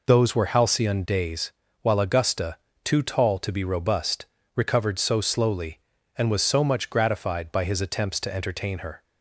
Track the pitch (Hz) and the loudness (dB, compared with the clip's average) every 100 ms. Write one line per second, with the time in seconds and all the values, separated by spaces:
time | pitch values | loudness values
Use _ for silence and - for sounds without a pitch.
0 | - 123 120 120 98 120 120 - 110 98 | 6 6 6 2 2 4 2 2 0 0
1 | 90 98 85 80 - _ _ _ 113 101 | 0 -2 -2 -6 -10 _ _ _ 0 2
2 | 98 127 120 - 82 - _ _ - 156 | 2 2 2 -4 -6 -8 _ _ -2 -2
3 | - - 117 98 - 98 92 90 90 92 | 0 2 2 2 -4 -4 -2 -2 0 -2
4 | - - - _ _ - 117 123 107 95 | -2 -8 -10 _ _ -4 0 0 0 -2
5 | - 110 - - 113 95 82 - _ _ | 0 0 0 0 0 0 -6 -10 _ _
6 | _ - 117 104 - 139 147 127 - 117 | _ -2 0 2 2 2 2 0 0 0
7 | 113 107 98 87 82 95 90 95 95 - | 2 0 -4 -4 -2 -2 -2 -2 -2 -2
8 | 101 - - 95 95 90 101 92 85 - | -4 -4 -6 -4 -6 -6 -6 -6 -8 -14
9 | _ _ | _ _